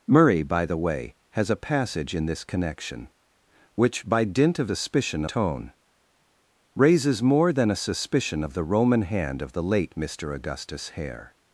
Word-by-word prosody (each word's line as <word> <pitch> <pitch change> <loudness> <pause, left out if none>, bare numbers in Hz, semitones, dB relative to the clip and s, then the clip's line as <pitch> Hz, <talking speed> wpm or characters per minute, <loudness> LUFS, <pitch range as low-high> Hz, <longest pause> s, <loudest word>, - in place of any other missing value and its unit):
"Murray," 150 - +7
by 85 +3 0
the 85 -1 -3
way, 80 -2 -3 0.2
has - - 0
a - - -2
passage 120 - -2
in 80 -2 -2
this 80 0 -5
connection 90 -5 -6 0.7
which, 120 +3 +1
by 115 0 +4
dint 140 - +2
of - - -2
suspicion 100 - -1
tone, 75 - -3 1.0
raises 140 -3 +5
more 150 +7 +5
than 125 -9 +2
a 100 - -3
suspicion 75 0 -1
of 75 -3 -6
the 85 - -3
Roman 115 +6 +3
hand 85 -10 -4
of - - -9
the 85 - -4
late 95 -2 0
Mister 75 - -6
Augustus 70 -3 -8
Hare. - - -11
100 Hz, 160 wpm, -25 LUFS, 80-130 Hz, 1.0 s, Murray